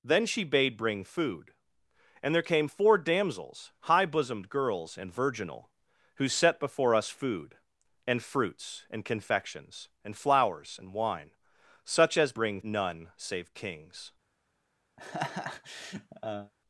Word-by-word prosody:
Then 155 - +4
she 225 0 0
bade 135 - +3
bring 110 -3 -2
food - - -5 0.7
and 140 +4 +1
there 170 - +4
came 155 -3 +3
four 205 +8 +6
damsels, 180 -1 -2
high 190 - +6
bosomed 125 - -3
girls 110 -12 -2
and 95 -1 -11
virginal, 125 -1 -4 0.5
who 135 -1 +1
set 170 +4 +5
before 135 -5 +2
us 110 - +2
food - - -6 0.5
and 120 -2 +1
fruits - - -4
and - - -8
confections - - -4
and - - -12
flowers - - +2
and 95 0 -18
wine, 110 +1 -3 0.5
such 165 0 +5
as 150 -6 +4
bring 110 -4 -2
none 95 -6 -4
save 90 0 -7
kings. 80 -4 -11
130 Hz, 120 wpm, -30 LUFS, 105-160 Hz, 0.7 s, four